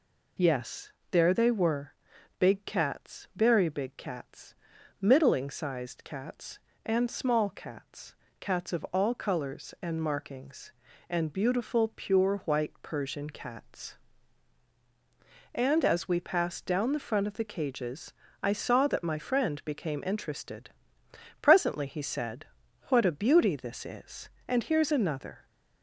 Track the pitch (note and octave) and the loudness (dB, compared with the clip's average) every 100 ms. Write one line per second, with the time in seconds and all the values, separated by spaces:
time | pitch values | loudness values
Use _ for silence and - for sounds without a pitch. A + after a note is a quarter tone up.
0 | _ _ _ - F3 C3+ B2 - - _ | _ _ _ 2 4 4 -2 -12 -16 _
1 | _ F3 E3+ F#3 A#3 A3 F3 C#3+ D3 _ | _ 4 4 4 2 4 2 0 -6 _
2 | _ - - _ F3+ G3 - G#3 D3 - | _ -20 -20 _ 2 2 -2 -2 -2 -2
3 | - - - F3+ A3+ A3+ E3+ D3 C3 - | -14 -20 -18 2 4 4 2 0 -6 -8
4 | D#3 D#3 - - - _ _ - - _ | -10 -10 -12 -20 -20 _ _ -20 -20 _
5 | G3 C#4 C#4+ C#3+ C#3 - D3 C3 B2+ - | 4 6 6 2 -2 -6 -6 -6 -8 -12
6 | - C#3 C#3 - - - _ _ - A3+ | -10 -10 -10 -14 -18 -18 _ _ -4 -2
7 | A#3+ - B3+ A#3 G3+ - C3+ A2+ _ - | -2 -2 0 2 0 -4 -12 -14 _ -20
8 | - _ _ _ - F3+ F3+ E3+ - F#3 | -20 _ _ _ -4 -4 -2 -6 -2 0
9 | G#3 A#3+ - F3 C#3 C#3 - - F3 D#3+ | 0 0 0 0 -2 -6 -12 -8 -4 -2
10 | D#3 C#3+ - C3+ C3+ - - _ _ - | 0 -2 -4 -14 -12 -16 -20 _ _ -20
11 | _ E3+ D#3 F#3+ A3 B3 A3+ A#3+ A3 - | _ -2 0 2 2 0 0 0 0 -4
12 | - F#3+ F#3+ G3 - D3+ D3+ _ - D3+ | 2 4 4 0 0 0 0 _ -8 -4
13 | C#3 D3+ D3 - C3 A#2 - - - - | -4 -6 -8 -8 -12 -12 -16 -18 -18 -18
14 | _ _ _ _ _ _ _ _ _ _ | _ _ _ _ _ _ _ _ _ _
15 | _ _ _ - - - C4 D#4+ - F3 | _ _ _ -20 -10 -2 2 4 2 0
16 | - F3 - F3+ F3 - - F3+ A#3+ D4 | 0 -2 0 -2 -2 -4 -2 0 0 -2
17 | - G#3 G3+ G3+ A3 - C#3+ - A#2+ C#3 | -2 -2 -2 -4 -6 -4 -4 -4 -8 -8
18 | - _ - _ G3+ G#3 - B3 C#4 - | -14 _ -20 _ -2 -2 2 2 2 0
19 | E3+ D#3 - C4+ G#3+ D3 - D3 D#3+ D3 | -4 -4 -2 0 0 -2 -6 -6 -4 -4
20 | - G#3 - - - G#2+ - _ _ _ | -2 -4 -4 -8 -10 -12 -14 _ _ _
21 | _ - - - - F#4 - - C#3 D#3 | _ -20 -20 0 6 6 6 -2 -6 -6
22 | C#3 - A#2 A#2+ - _ _ _ - B3 | -6 -4 -6 -6 -14 _ _ _ 2 4
23 | F#3+ D3 G#3+ E4 A#3 D3 A#2+ - E2+ G#2 | 4 2 4 6 4 0 -6 -8 -10 -12
24 | - - - _ - B3 - D#4+ D4+ C#4+ | -14 -18 -18 _ -2 -2 2 2 4 2
25 | F#3 C3+ - - _ _ _ _ | 2 -2 -8 -14 _ _ _ _